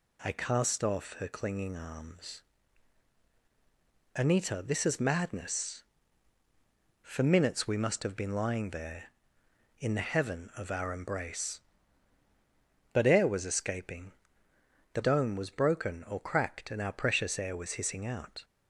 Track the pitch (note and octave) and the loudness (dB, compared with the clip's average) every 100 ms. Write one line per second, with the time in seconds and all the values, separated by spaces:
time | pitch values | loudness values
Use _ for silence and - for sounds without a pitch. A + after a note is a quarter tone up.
0 | _ _ G#2+ - - B2 A#2+ - A2 F#2+ | _ _ -6 -4 2 2 2 2 0 0
1 | - - F2+ - G#2 G2 F#2+ F2+ D#2+ D#2+ | -4 -8 -8 -4 -2 -2 -4 -4 -8 -8
2 | D#2+ F2 - - _ _ _ _ _ _ | -12 -12 -14 -16 _ _ _ _ _ _
3 | _ _ _ _ _ _ _ _ _ _ | _ _ _ _ _ _ _ _ _ _
4 | _ - C3 F3+ - F#2+ G2+ D#3 E3 - | _ 0 4 4 2 -4 -2 0 0 2
5 | B2+ E3 F3+ F#2 E2 - - - _ _ | 2 2 -2 -6 -4 -6 -6 -10 _ _
6 | _ _ _ _ _ _ _ _ _ _ | _ _ _ _ _ _ _ _ _ _
7 | - - C3+ F3+ C3+ - - G#2+ A2 - | -8 2 6 6 6 2 0 0 0 0
8 | G#2 G2 G2 G2+ A2+ A#2 G2+ E2 D#2+ E2 | -4 -4 -2 0 2 0 -2 -4 -8 -10
9 | - _ _ _ _ _ _ _ B2 G#2 | -14 _ _ _ _ _ _ _ -2 0
10 | - D#3+ C3 E2+ E2+ - F#2+ F#2 F#2 F2+ | 2 0 0 -4 -8 -10 -4 -2 -2 -4
11 | F2+ G2 E2+ - - - _ _ _ _ | -4 -6 -6 -6 -8 -8 _ _ _ _
12 | _ _ _ _ _ _ _ _ _ A#2+ | _ _ _ _ _ _ _ _ _ 4
13 | A#2 F#3 E3+ G2 F2+ - - F#2 - F2 | 8 8 6 0 -2 -2 -2 -6 -8 -12
14 | F#2 _ _ _ _ _ _ _ _ - | -14 _ _ _ _ _ _ _ _ 0
15 | A#2+ D3 B2 G2 G2 - C#3+ E3 - E2 | 2 4 2 0 -4 2 4 4 -2 -6
16 | E2 G2+ - D#3+ B2 - - G#2+ G2+ - | -6 -6 0 0 0 -6 -8 -4 -4 0
17 | B2 - F#2+ - F#2 F2+ F2 - - F#2+ | 0 2 0 -2 -4 -4 -6 -4 -4 -4
18 | G#2+ A2+ - - - _ | -6 -6 -8 -16 -20 _